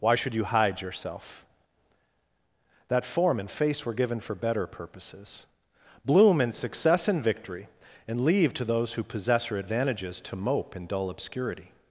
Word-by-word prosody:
Why 115 +2 +5
should 125 +1 -1
you 110 -1 0
hide 105 -3 +2
yourself? 95 -1 -9 1.4
That 125 0 +1
form 175 +1 +2
and 100 0 -8
face 150 +2 -1
were 120 - -3
given 120 -1 -1
for 110 0 -7
better 115 +3 -1
purposes. - - -10 0.6
Bloom 180 +2 +7
in 120 -2 +1
success 165 +9 +2
and 180 -8 +2
victory! 110 -5 -3 0.4
And 120 +3 -1
leave 165 -4 +4
to 125 - -2
those 115 0 0
who 115 - -3
possess 120 +3 0
your 100 - -2
advantages 105 -3 -2
to - - -9
mope 115 +8 -2
in 90 -2 -9
dull 95 0 -3
obscurity! 125 +7 -7
115 Hz, 160 wpm, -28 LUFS, 105-135 Hz, 1.4 s, Bloom